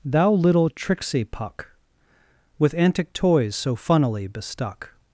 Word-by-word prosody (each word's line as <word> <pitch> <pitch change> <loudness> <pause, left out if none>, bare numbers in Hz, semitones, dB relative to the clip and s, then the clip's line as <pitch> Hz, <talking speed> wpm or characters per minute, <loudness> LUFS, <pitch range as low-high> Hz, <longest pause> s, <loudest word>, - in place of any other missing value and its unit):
Thou 155 +9 +3
little 175 -4 +4
tricksy 160 - -3
Puck! 105 - -12 0.9
With 150 -1 +2
antic 175 0 +1
toys 155 - +2
so 130 +3 -2
funnily 115 - 0
bestuck. 105 0 -10
155 Hz, 115 wpm, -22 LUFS, 120-175 Hz, 0.9 s, little